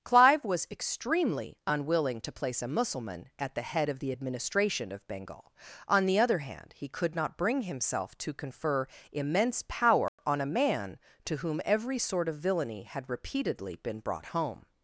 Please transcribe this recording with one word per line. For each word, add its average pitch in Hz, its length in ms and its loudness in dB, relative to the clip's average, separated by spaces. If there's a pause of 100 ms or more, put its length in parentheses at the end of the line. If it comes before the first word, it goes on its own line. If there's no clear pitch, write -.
Clive 262 400 8
was 185 280 0
extremely 220 960 -2
unwilling 147 540 2
to - 100 -8
place 131 320 -4
a 120 40 -4
Mussulman 123 720 -2
at 135 160 -6
the 120 80 -4
head 147 260 0
of 135 120 -4
the 135 120 -2
administration 127 800 -2
of 98 140 -10
Bengal. - 460 -10 (360)
On 196 180 4
the 190 120 4
other 226 200 4
hand, 135 360 -10
he 143 140 -10
could 165 260 -2
not 160 220 -2
bring 240 260 0
himself 127 540 -4
to - 160 -6
confer 139 560 -2 (240)
immense 170 560 0
power 196 580 2
on 143 140 2
a 139 60 0
man 147 520 0 (280)
to 156 120 -2
whom 156 280 -2
every 233 320 0
sort 175 320 -2
of 151 60 -6
villainy 147 480 -2
had 131 260 -10
repeatedly 123 680 -4
been 110 240 -6
brought 90 260 -4
home. - 380 -4 (200)